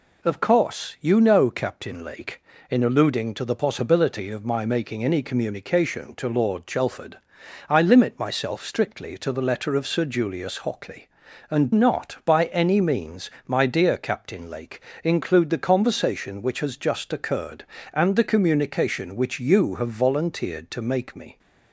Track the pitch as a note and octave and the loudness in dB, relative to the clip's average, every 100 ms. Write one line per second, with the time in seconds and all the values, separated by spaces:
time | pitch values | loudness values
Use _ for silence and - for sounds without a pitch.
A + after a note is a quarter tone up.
0 | _ _ F3 D3+ - A#3 - - - - | _ _ -4 -2 4 4 4 -4 -12 -4
1 | D3+ G#3+ A3+ G3+ B2+ - G#2 - G2+ F2 | 2 6 6 6 4 0 -6 -6 -12 -10
2 | D#2+ - - - _ - _ B2+ A#2+ C3 | -10 -12 -14 -16 _ -20 _ 0 2 4
3 | D3+ B2 A2+ G#2 A#2+ A#2+ D3 - A#2 E3+ | 4 2 -4 -6 -4 -2 -2 -2 2 2
4 | D#3 - G2 G#2+ A2 A#2 A2 A#2+ A#2 A2 | 2 -2 -8 -8 -4 -2 0 -2 -2 -4
5 | B2 E3 B2+ B2 A2 G2+ - F3 E3+ - | 0 0 0 -2 -2 -6 -2 0 0 -4
6 | C#2+ - B2+ A#2+ A2 F2+ - B2+ B2+ - | -12 -8 -4 0 0 -2 -6 -2 -2 -4
7 | - - _ _ - - - D#3 E3+ B3 | -16 -20 _ _ -20 -20 2 4 8 6
8 | D#3 - G#2+ - F#2 G2 - - G#3+ - | 6 0 -6 -4 -6 -6 -6 -2 -2 -4
9 | - - C#3 B2+ B2+ B2 - C#3 C3+ - | -12 -6 -4 -2 -2 -2 -2 -2 -2 -4
10 | D#3 A#2+ G#2+ F#2 F#2 - - - - - | -2 -2 -2 -4 -8 -6 -8 -8 -16 -20
11 | - _ - - - D3+ C#3 G#3+ B3 - | -20 _ -20 -20 -2 0 2 4 4 2
12 | - - - D#3 F3 F3 E3+ G3+ F3 A#2+ | -6 -6 2 2 2 0 2 4 2 -2
13 | D#2+ F2+ - - - B2+ C3+ D#3 F3 A#2 | -4 -12 -16 -16 -4 0 2 2 2 0
14 | - G2+ - F#2 E2+ D#2+ E2 - - - | -4 -6 -6 -14 -12 -12 -14 -20 -20 -6
15 | E3 E3+ - F3+ D#3 D3 - F#3 A3 - | 0 0 4 4 4 -2 2 2 2 0
16 | D3 G2 - G2 A#2 - D3 - D#3 B2+ | -2 -4 -8 -6 -6 -4 -6 -4 -4 -4
17 | - D3+ - A#2+ D#2+ D#2+ - - - D3 | -6 -8 -4 -4 -4 -14 -18 -20 -8 0
18 | F3+ G3 A3 A3 F3+ D3+ C#3+ - C#3 - | 2 2 2 2 4 2 0 -2 -2 -2
19 | F2+ G2+ B2+ - B2 G3+ B2+ F#2 A#2+ A2 | -8 -4 -4 -2 2 4 4 -2 -6 0
20 | B2+ C#3+ E3+ - G2+ D#2 D#2+ - A2+ C3 | 0 2 -2 -4 -6 -6 -10 -6 -4 -4
21 | - - D2+ - _ _ _ | -6 -16 -18 -20 _ _ _